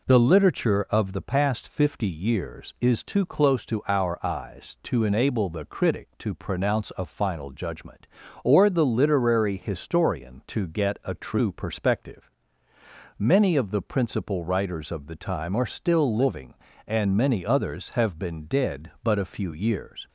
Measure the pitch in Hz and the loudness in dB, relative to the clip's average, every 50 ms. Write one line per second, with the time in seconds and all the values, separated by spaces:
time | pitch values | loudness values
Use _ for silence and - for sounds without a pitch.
0 | _ - 131 123 117 127 170 202 196 185 - - - 113 101 101 101 _ - 110 | _ 6 6 6 8 6 4 6 4 2 0 0 0 0 2 2 0 _ 0 0
1 | 104 95 95 95 - - 123 139 147 139 123 - - - _ - 147 143 - _ | 0 0 -4 -8 -6 -2 0 0 2 0 -2 -4 -8 -14 _ 0 0 0 0 _
2 | 110 98 82 78 90 113 120 98 73 62 60 64 - - - _ 123 123 120 - | -4 -4 -2 -2 -2 0 0 0 -2 -6 -10 -14 -16 -18 -8 _ 2 2 2 0
3 | - - - 202 190 - - - 147 139 135 123 - - 113 104 - - 101 98 | -2 -2 0 0 0 0 0 2 4 4 4 0 -2 -4 -4 -4 -2 0 0 0
4 | 95 90 85 - - 90 82 71 64 60 58 64 - - - _ - - 127 117 | 0 -2 -2 -4 -4 -4 -4 -4 -8 -10 -16 -18 -18 -20 -20 _ -8 -2 0 0
5 | 110 104 101 107 131 143 127 117 101 90 82 80 73 _ - - 180 175 127 - | 2 2 2 2 0 0 0 0 -2 -2 -4 -8 -10 _ -4 0 0 0 0 -2
6 | - _ _ _ - 110 90 _ - - 95 90 95 101 107 110 107 - - - | -8 _ _ _ -6 -6 -6 _ -4 -4 -2 0 0 0 0 0 -2 -4 -8 -8
7 | 92 - _ - 104 98 87 78 71 69 67 - 90 85 82 - - - - _ | -8 -8 _ -2 -2 -2 -2 -4 -8 -10 -10 -8 -8 -8 -8 -8 -14 -18 -20 _
8 | - _ _ - - - - - - 120 135 175 202 208 180 170 156 131 113 117 | -20 _ _ -20 -20 -20 -20 -4 2 4 6 6 6 4 4 2 2 2 4 2
9 | 139 151 151 135 120 120 117 113 110 104 98 92 - - 95 - - - - 170 | 4 4 4 2 2 2 2 2 2 0 -2 -4 -4 -4 -6 -6 -4 -2 0 2
10 | 170 127 87 69 62 64 64 67 _ - - 117 98 82 80 104 101 98 104 - | 2 2 0 -2 -8 -14 -18 -18 _ -6 -2 -2 -2 -2 -2 0 0 0 -2 -2
11 | _ 98 90 - - - - - 123 101 - - - 85 - - - 131 120 - | _ -8 -8 -6 -8 -4 0 0 0 0 -2 -4 -8 -8 -8 0 0 0 0 0
12 | _ - - - _ _ _ _ _ _ _ _ _ _ _ _ - - - - | _ -18 -18 -18 _ _ _ _ _ _ _ _ _ _ _ _ -20 -20 -20 -20
13 | - - _ - 101 120 165 208 208 190 170 143 117 95 101 101 - _ - 139 | -20 -20 _ -2 2 4 4 6 6 4 4 2 0 0 -2 -4 -4 _ 0 0
14 | 123 - - 113 - - 101 90 82 82 92 95 101 90 90 80 76 - 87 78 | 0 0 -2 -4 -2 -2 -4 -4 -2 0 0 0 0 -2 -4 -6 -6 -6 -8 -8
15 | 71 73 80 - - 95 92 78 80 85 95 117 127 - - - _ 170 170 165 | -8 -10 -14 -10 -6 -6 -4 -4 -2 -2 0 -2 -2 -2 -6 -6 _ 0 2 2
16 | 151 127 107 107 131 131 87 78 65 62 - _ _ - - - - - 110 110 | 2 2 2 2 0 0 -2 -6 -14 -16 -20 _ _ -20 -20 -20 -8 -4 -2 0
17 | 104 98 95 104 123 143 123 95 87 101 123 139 107 85 87 90 - - - 123 | 2 2 2 4 4 2 2 0 0 0 0 0 0 -2 -6 -8 -10 -4 0 0
18 | 117 107 82 80 95 87 82 80 76 78 131 139 131 95 71 69 78 - - _ | 0 0 -2 -4 -6 -6 -6 -8 -6 -4 -2 0 0 -2 -4 -8 -12 -16 -20 _
19 | - 113 107 101 95 - - - 98 87 78 78 98 113 110 80 58 55 - - | -2 0 0 0 -2 -4 -6 -6 -6 -6 -4 -2 -2 0 0 -2 -4 -12 -18 -20
20 | - _ | -18 _